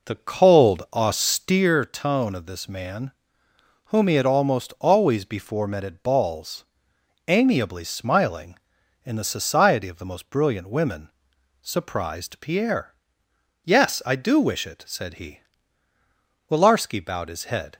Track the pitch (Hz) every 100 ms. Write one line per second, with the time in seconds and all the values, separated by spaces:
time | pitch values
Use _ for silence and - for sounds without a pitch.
0 | - 110 - - 185 165 117 90 - 120
1 | 107 - - - - 185 185 156 117 -
2 | 143 139 113 92 85 92 - 95 92 101
3 | 131 _ _ _ _ _ _ _ _ 220
4 | 196 151 131 139 139 131 - - 151 202
5 | 180 110 95 101 - 107 101 101 95 85
6 | 123 135 95 80 80 - _ _ _ _
7 | _ _ - 190 262 170 104 90 82 -
8 | 117 180 147 82 82 - _ _ _ _
9 | - 110 101 110 - 151 202 127 92 85
10 | 90 90 - 135 151 101 85 131 156 80
11 | 76 _ _ _ _ _ - 180 - 110
12 | 82 82 - - - 180 226 147 - _
13 | _ _ _ _ _ _ - 214 - -
14 | - 131 165 302 175 90 - 73 - -
15 | 90 82 80 - _ _ _ _ _ _
16 | _ _ _ _ _ 156 202 226 - 107
17 | 85 90 85 85 - 110 73